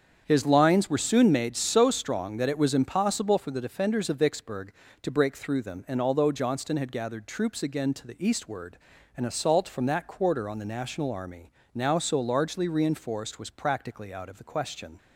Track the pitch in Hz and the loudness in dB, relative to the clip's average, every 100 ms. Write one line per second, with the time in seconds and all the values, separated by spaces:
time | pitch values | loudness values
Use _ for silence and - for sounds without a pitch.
0 | _ _ - 151 135 143 156 190 190 143 | _ _ 2 2 6 6 8 6 2 -2
1 | - 226 240 135 117 123 - 226 254 - | 2 6 6 6 2 -4 2 4 4 2
2 | - 107 95 107 127 147 147 135 131 185 | -4 -4 -4 -2 -2 2 2 2 2 0
3 | 202 - 208 202 - 131 120 - 196 220 | 0 -2 0 0 0 -6 -6 -2 -2 0
4 | 175 143 151 - - 101 95 _ - _ | -2 2 2 0 -10 -10 -10 _ -20 _
5 | - 135 139 - - 139 107 90 - 127 | -2 2 2 0 -4 -2 -2 -10 -6 0
6 | 127 139 147 143 127 135 - 156 127 123 | 2 4 2 2 -2 -2 -4 -4 -4 -6
7 | 113 113 107 - 220 - 147 143 135 135 | -6 -8 -10 -4 -2 -2 -4 -2 -2 -2
8 | 120 117 196 233 - 101 87 - _ - | -8 -4 -2 -2 -4 -12 -12 -16 _ -20
9 | _ - 120 - 160 165 190 - 127 165 | _ -6 -6 -2 2 2 0 -4 -2 -2
10 | - - 185 143 104 107 104 117 127 - | -6 -2 0 0 -4 -6 -6 -6 -8 -4
11 | 143 101 92 87 87 _ _ 117 131 165 | -4 -4 -8 -12 -20 _ _ -2 0 0
12 | - 147 120 127 160 - 175 156 156 156 | 2 0 2 0 0 -2 -2 2 2 0
13 | - 110 113 - 107 - 147 135 - - | -4 -6 -8 -12 -16 -6 -2 -2 -6 -12
14 | 101 92 92 98 123 156 131 - 82 80 | -12 -12 -12 -16 -6 -6 -6 -10 -14 -18
15 | _ | _